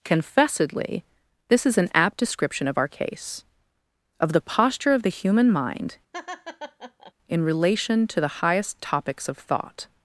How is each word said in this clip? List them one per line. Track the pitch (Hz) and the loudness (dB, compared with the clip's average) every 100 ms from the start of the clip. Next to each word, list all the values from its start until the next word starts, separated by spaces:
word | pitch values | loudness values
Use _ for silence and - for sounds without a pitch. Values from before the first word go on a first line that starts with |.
Confessedly | - 165 - - 294 - 151 - - - _ _ _ _ _ | 2 0 2 2 2 2 -2 -2 -6 -6 _ _ _ _ _
this | 247 | 2
is | 277 214 | 4 2
an | 180 | 4
apt | 160 180 - | 4 2 0
description | 240 - 147 - 139 | -6 -2 -4 -2 -2
of | 139 | 0
our | 135 | -2
case | - - - - - _ _ _ _ _ _ _ _ | -4 -8 -8 -14 -14 _ _ _ _ _ _ _ _
of | 160 | 0
the | 156 | 0
posture | - - 247 - 285 | 0 2 2 2 2
of | 269 | 2
the | 196 | 0
human | - 190 214 247 | -2 0 4 4
mind, | 175 123 - - - _ 349 - 349 339 - 302 _ 247 _ - _ _ | 2 0 -4 -8 -10 _ -16 -12 -14 -14 -14 -16 _ -20 _ -20 _ _
in | 165 | -2
relation | 160 160 175 214 - 226 220 | 0 2 2 0 0 0 0
to | - | 0
the | 147 - | -2 0
highest | 170 185 202 - | 0 0 -2 -10
topics | - 147 - 135 - | -4 -4 -4 -8 -8
of | 139 | -10
thought. | - 131 - - - _ | -4 -4 -4 -14 -20 _